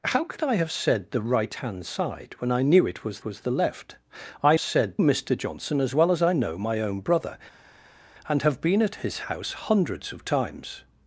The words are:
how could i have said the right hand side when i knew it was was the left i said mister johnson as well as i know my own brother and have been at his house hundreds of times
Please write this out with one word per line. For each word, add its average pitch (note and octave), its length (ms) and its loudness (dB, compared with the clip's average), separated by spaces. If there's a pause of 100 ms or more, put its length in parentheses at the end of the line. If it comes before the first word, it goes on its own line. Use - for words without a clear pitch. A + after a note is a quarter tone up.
how C#4 180 2
could - 180 -8
i C#4 140 2
have E3 160 0
said G#2+ 400 0
the A#2 100 0
right A2 320 0
hand F#2+ 320 -6
side A2+ 540 -6
when B2 120 0
i B2 120 2
knew D3+ 240 6
it - 160 -6
was G#2+ 200 -6
was G#2 160 -6
the B2 120 -4
left - 460 -2 (460)
i D#3 160 6
said G#2+ 400 0
mister C#3+ 380 2
johnson G#2 460 -4
as B2+ 120 0
well E3 200 4
as D#3+ 100 2
i E3+ 80 4
know G#2 260 0
my A2 220 -2
own G2+ 220 -2
brother - 380 0 (880)
and D3 140 0
have C#3+ 220 0
been F#3+ 200 2
at - 220 -2
his - 240 -6
house E2+ 240 -6
hundreds F3 640 0
of F#2 100 -14
times - 600 -4 (220)